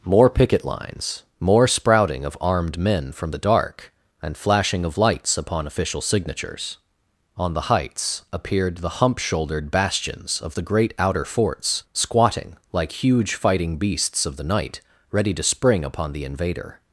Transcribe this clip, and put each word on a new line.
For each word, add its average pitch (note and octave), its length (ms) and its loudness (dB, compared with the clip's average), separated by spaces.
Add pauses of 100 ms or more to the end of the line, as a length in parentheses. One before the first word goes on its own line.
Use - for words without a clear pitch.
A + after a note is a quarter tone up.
More G#2+ 280 8
picket - 340 4
lines, - 600 -8 (140)
more G#2+ 280 6
sprouting G2 580 2
of D2 160 -6
armed F2 340 0
men E2+ 360 0
from D#2+ 200 -6
the D2+ 80 -6
dark, - 540 0 (320)
and D#2 140 -6
flashing G2+ 480 2
of D#2+ 120 -4
lights - 400 2
upon E2 300 -4
official - 340 -4
signatures. - 760 -4 (580)
On F2 180 -2
the D2 140 -2
heights - 640 -2
appeared F#2 460 -2
the E2+ 200 -6
hump B2+ 220 2
shouldered D2+ 520 -2
bastions - 680 -2
of - 160 -8
the G2+ 60 -2
great G#2+ 360 2
outer F#2 280 0
forts, - 680 -2
squatting - 640 0 (160)
like - 320 -4
huge B2 320 2
fighting F2 400 0
beasts F2 500 -2
of C#2+ 120 -8
the C#2 60 -10
night, F#2 360 -4 (320)
ready G2+ 220 0
to D#2+ 100 -4
spring G#2 400 2
upon C#2+ 300 -6
the C#2+ 100 -6
invader. D2+ 560 -6 (140)